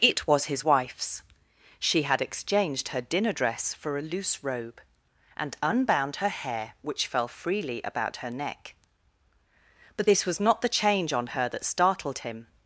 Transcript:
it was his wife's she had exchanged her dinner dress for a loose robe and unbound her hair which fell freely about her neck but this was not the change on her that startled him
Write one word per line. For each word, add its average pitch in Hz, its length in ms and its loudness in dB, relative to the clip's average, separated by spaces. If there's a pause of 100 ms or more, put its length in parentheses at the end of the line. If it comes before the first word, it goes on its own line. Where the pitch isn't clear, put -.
it - 240 2
was 147 200 4
his 143 200 -4
wife's 139 600 0 (540)
she - 260 2
had 139 180 2
exchanged 170 680 -2
her - 120 -2
dinner 190 320 0
dress - 400 -2
for 147 240 -6
a 147 100 -6
loose 185 340 -4
robe 120 380 -6 (560)
and 147 260 -8
unbound 170 560 2
her 202 120 0
hair 117 520 -6
which - 260 -4
fell 123 200 0
freely 165 560 -4
about 110 340 -4
her 123 140 -6
neck 131 440 -8 (1200)
but 202 100 2
this 202 220 4
was 175 120 0
not 214 220 4
the 240 80 2
change 190 460 2
on 120 140 0
her 127 200 0
that - 160 -6
startled 180 540 2
him 113 280 -8 (180)